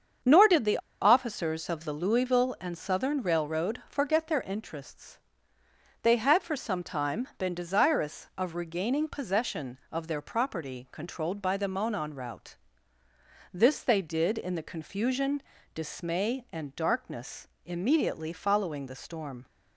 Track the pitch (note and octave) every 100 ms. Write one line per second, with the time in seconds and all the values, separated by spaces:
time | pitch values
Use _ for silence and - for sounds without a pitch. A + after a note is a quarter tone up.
0 | _ _ B3 D#4 G#4 E4 G#3 G3 _ _
1 | G3+ B3 A3+ - D#3+ D#3+ - D#3+ D#3+ D3
2 | F3+ A#3 B3 B3 B3+ - F3+ E3+ - F#3+
3 | C4+ D4 G3 E3 D3+ D#3+ F3+ A#3 - -
4 | D4 D#4+ D#4+ D4+ - G3+ - D3 - -
5 | - - _ _ _ _ _ _ _ _
6 | A#3 A#3 A#3 F4 - D4 - F3+ - D#3
7 | C#3+ D#3+ C4 - F#3 E3+ E3+ G3 C#4+ C4+
8 | D3+ - - - F#3 E3 E3+ E3+ G#3 C#4+
9 | D4+ - G#3 G3 A#3+ F3+ C3 C3 _ D#3+
10 | D#3+ D3+ - A3+ C4 F#3 C#3+ B2+ C3 -
11 | F3 - D#3+ G3+ F#3+ G3 G3 F#3+ A3 G#3
12 | D3+ C#3 B2 F#2+ - - _ _ _ _
13 | _ _ _ - - F3+ B3 C#4+ - G#3
14 | E3 D#3+ E3+ A#3 F#3 F3 - E3 - G3
15 | A#3+ B3+ C#4 C#4+ - - _ - D#3 -
16 | E3+ E3+ G#3 C4 - E3 D3 - E3 B3
17 | - C3 - - - _ - F3 G3+ D#4
18 | F#3+ - D#3+ F3 G3+ G#3 F#3 D3 C3 C3
19 | - E3 D3+ B2 B2+ _ _